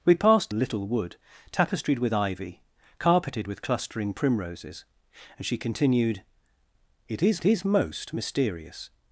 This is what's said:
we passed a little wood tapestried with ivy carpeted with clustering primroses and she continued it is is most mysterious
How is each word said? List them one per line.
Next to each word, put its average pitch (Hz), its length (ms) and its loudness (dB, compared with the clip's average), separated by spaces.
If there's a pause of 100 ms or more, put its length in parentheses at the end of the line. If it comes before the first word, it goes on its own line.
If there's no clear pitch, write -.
we 175 120 6
passed 214 380 4
a 107 120 -2
little 104 280 -2
wood 104 280 -2 (360)
tapestried 151 460 0
with 117 160 0
ivy 95 480 -2 (360)
carpeted 170 500 0
with 98 160 -8
clustering 107 520 -4
primroses 87 720 -2 (540)
and - 80 -8
she 123 120 -2
continued 117 640 2 (880)
it 110 120 -6
is 190 220 2
is 220 220 2
most 185 480 0
mysterious 92 760 -4 (220)